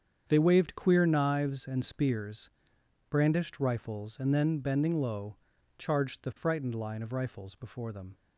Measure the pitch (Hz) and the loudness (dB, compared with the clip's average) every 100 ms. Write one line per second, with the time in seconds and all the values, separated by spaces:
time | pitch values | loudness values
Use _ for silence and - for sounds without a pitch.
0 | _ _ _ 151 165 180 180 - 190 180 | _ _ _ 4 6 6 4 -2 4 4
1 | 170 156 143 143 143 135 - 131 120 - | 6 4 2 0 -2 -4 -4 -4 -4 0
2 | 139 113 104 107 - _ _ _ _ _ | 0 0 -6 -12 -14 _ _ _ _ _
3 | _ 147 151 160 165 - 135 117 - 104 | _ 2 4 2 -2 -2 -2 -2 -4 -8
4 | 107 - 135 147 151 156 135 135 156 165 | -8 -4 2 2 2 0 0 0 0 0
5 | 127 104 104 - _ _ _ _ - 143 | -2 -4 -8 -14 _ _ _ _ -2 0
6 | 135 - - - 165 160 131 113 107 110 | 0 -4 -10 -4 -2 -2 -2 -4 -6 -6
7 | 113 127 127 - 98 - 117 - 117 101 | -6 -4 -4 -6 -14 -14 -14 -8 -8 -8
8 | 92 95 _ | -14 -16 _